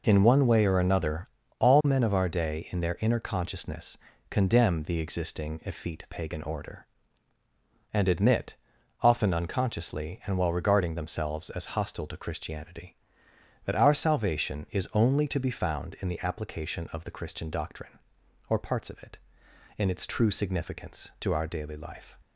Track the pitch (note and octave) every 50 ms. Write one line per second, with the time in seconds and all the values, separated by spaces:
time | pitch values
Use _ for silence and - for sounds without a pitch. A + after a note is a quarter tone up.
0 | - A2+ G2+ G2 G2 A2+ C3 C#3+ C#3 A#2+ A#2 A2 G#2+ G2 F#2 F#2 F2+ F2+ F#2+ F#2+
1 | E2 D#2 D2+ E2 F2+ _ _ _ _ _ _ _ C3 B2 C3+ D3 - C#3+ C3+ C3+
2 | B2 G#2+ G2+ F#2+ F#2 F2 E2 F2 E2 D#2 D#2 D#2 - - - F2 E2+ E2+ F2 -
3 | A2 A2 A#2+ A#2 - - A2 F#2 F2 - - - - - - - - - - -
4 | - - _ _ _ _ - G#2+ G2 F#2 A2 A#2+ A#2+ G2 F2 D#2+ D2+ - E2+ E2
5 | D#2+ D#2 - E2+ D#2+ - - - D#2 D2+ D#2 D2+ - - - - - F2 D#2 -
6 | - _ - - E2 D#2 - D#2 - D#2 D#2 D2 - - - - - _ _ _
7 | _ _ _ _ _ _ _ _ _ _ _ _ _ _ _ _ _ _ - G#2+
8 | F#2+ F#2 F2+ E2+ G2 B2 A#2+ - - - - _ _ _ _ _ _ _ _ _
9 | - A#2+ A#2+ - A2+ G2 F2 E2+ F2 E2 - B2+ C3 A#2+ - G2+ F2 - - E2+
10 | D2+ D#2+ F#2 - - - F#2+ F#2 F#2 F2 E2+ F2 E2+ G#2 G2+ G#2 F2 E2+ D#2+ E2
11 | D#2 D#2 - - D#2 D2+ D2+ D#2 - - - F#2 - - - G#2+ G2+ - - -
12 | D#2 D2+ - - - - E2 - - - D#2+ D2+ D2+ - E2+ E2 E2+ F2+ _ _
13 | _ _ _ _ _ _ _ _ _ _ _ _ - - - G#2 A#2 C#3+ D3+ -
14 | - D#3+ D#3 B2 A2 F#2 D#2 - - - D2 D2 D2 _ - G2 F#2 - - G#2
15 | A2+ B2+ C#3 D3 D3+ C#3+ - C#3+ B2+ C3 - - - E2 D2+ D2 D#2 D#2+ - -
16 | - F2+ F2 - - F2+ - - - - - - D#2 - - F2+ E2 - - E2
17 | - E2 - - E2 D#2 - - E2 D#2+ D#2 E2 D#2 - - - - - _ -
18 | _ _ _ _ _ _ _ _ _ _ A2+ G#2+ - - B2+ A#2 - - - -
19 | - - - - _ _ _ _ _ - - - - - - - G#2 F#2+ F#2 -
20 | - - - - A#2 G#2+ - - G#2 F2+ F#2 E2+ - - F2 - - E2+ - -
21 | - - - _ - G2+ E2+ D#2 D#2+ D#2 - D#2 D2+ D2+ D#2 D2+ D#2 E2 - -
22 | - - - - _ _ _